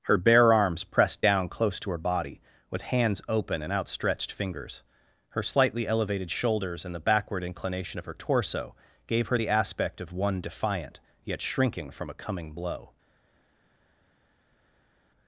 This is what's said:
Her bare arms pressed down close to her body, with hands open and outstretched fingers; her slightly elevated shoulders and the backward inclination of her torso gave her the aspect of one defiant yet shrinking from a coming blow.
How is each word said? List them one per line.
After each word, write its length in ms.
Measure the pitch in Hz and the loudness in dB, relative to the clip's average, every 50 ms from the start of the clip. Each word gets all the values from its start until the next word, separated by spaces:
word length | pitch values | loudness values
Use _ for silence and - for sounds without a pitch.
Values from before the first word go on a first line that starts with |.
| _ | _
Her 120 | - 107 | 4 2
bare 340 | 92 92 117 117 120 120 117 | 4 6 8 8 8 8 8
arms 320 | 113 110 101 92 85 85 - | 8 6 6 4 2 -2 -6
pressed 400 | - - - 107 - - - | 0 4 4 4 4 2 2
down 280 | - 101 101 98 90 87 | 2 4 4 4 0 -2
close 320 | - - 113 104 95 - | -2 0 0 0 0 -2
to 100 | - 98 | -4 -4
her 80 | 90 82 | -4 -2
body, 420 | 82 90 90 87 82 69 - - _ _ _ _ _ _ | -2 -2 0 0 -2 -4 -10 -14 _ _ _ _ _ _
with 120 | - 95 | -8 -8
hands 380 | - - 127 123 120 110 101 - - - | -4 -2 0 2 2 2 0 -2 -2 0
open 340 | 110 110 95 - 95 78 | 0 0 0 0 -4 -4
and 100 | 76 82 | -2 -2
outstretched 580 | 98 98 87 - - - - 101 85 - - - | -2 -2 -2 -4 -6 -2 -2 -2 -2 -2 -4 -10
fingers; 540 | - - 101 95 85 73 62 - - - _ _ _ _ _ _ _ _ _ _ | -6 -6 -6 -4 -4 -8 -10 -12 -14 -16 _ _ _ _ _ _ _ _ _ _
her 120 | - 113 | -4 -4
slightly 460 | 104 - - 139 131 127 - 117 113 87 | -4 0 4 4 4 4 2 -2 -2 0
elevated 420 | 110 113 107 98 101 95 92 82 | 0 0 0 0 -2 -4 -2 -6
shoulders 540 | - - - 120 110 107 98 90 85 82 - | -4 -2 0 0 0 0 -2 -4 -6 -8 -8
and 100 | 90 87 | -8 -8
the 60 | 82 | -2
backward 420 | - 110 107 107 - - 101 92 | 2 2 2 2 2 -2 -6 -4
inclination 560 | 90 87 90 - - 92 90 92 90 - - 90 | -4 -6 -6 -6 -4 -4 -4 -4 -6 -6 -8 -8
of 60 | - | -8
her 100 | 85 80 | -8 -12
torso 600 | - - - 139 123 110 - - 82 60 - - _ _ _ _ _ _ - | -8 -2 0 0 0 0 0 -4 -4 -6 -8 -14 _ _ _ _ _ _ -2
gave 180 | 113 117 113 - | 0 0 2 2
her 100 | 127 | 0
the 120 | 120 113 - | 0 2 2
aspect 540 | 104 110 107 - - - 98 87 - - | 2 2 0 0 -2 -2 -4 -4 -4 -8
of 100 | 90 80 | -10 -8
one 300 | 87 90 98 101 98 92 | -2 0 0 0 0 -2
defiant 580 | 85 85 - - - 107 101 90 76 67 - - _ _ _ _ _ | -4 -6 -6 -4 -2 -2 -2 -4 -6 -10 -14 -20 _ _ _ _ _
yet 160 | 104 90 - | -6 -6 -4
shrinking 520 | - - - - 131 123 - 90 78 69 | -4 -4 0 2 2 2 0 -4 -10 -10
from 180 | - - 87 76 | -10 -10 -10 -10
a 40 | 71 | -10
coming 380 | - - - 101 90 82 78 | -10 -6 -6 -6 -6 -6 -8
blow. 400 | 78 82 87 87 80 60 58 - _ _ _ _ _ _ _ _ _ _ _ _ _ _ _ _ _ _ _ _ _ _ _ _ _ _ _ _ _ _ _ _ _ _ _ _ _ _ _ _ _ _ _ _ _ _ _ | -8 -6 -6 -4 -6 -6 -10 -18 _ _ _ _ _ _ _ _ _ _ _ _ _ _ _ _ _ _ _ _ _ _ _ _ _ _ _ _ _ _ _ _ _ _ _ _ _ _ _ _ _ _ _ _ _ _ _